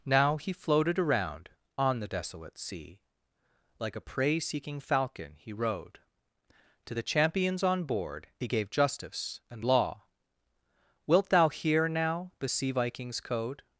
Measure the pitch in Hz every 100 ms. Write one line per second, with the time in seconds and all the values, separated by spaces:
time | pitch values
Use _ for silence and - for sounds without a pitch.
0 | 139 135 143 151 - 180 - 151 156 175
1 | 165 117 85 73 - _ _ - 135 123
2 | 104 95 - 85 82 - - 87 78 92
3 | _ _ _ _ _ _ _ _ 110 104
4 | - - 139 160 - 147 147 147 - 139
5 | 135 - 76 76 - 104 117 95 80 -
6 | _ _ _ _ _ - _ _ - 113
7 | - 151 160 190 185 185 185 185 147 110
8 | 82 73 - _ 117 117 101 - 143 -
9 | 85 - - - _ 117 120 127 90 104
10 | _ _ _ _ _ _ _ _ _ _
11 | - 175 - 185 160 - 156 156 160 160
12 | 160 170 180 _ 135 - 135 127 120 -
13 | 123 - - 117 113 139 _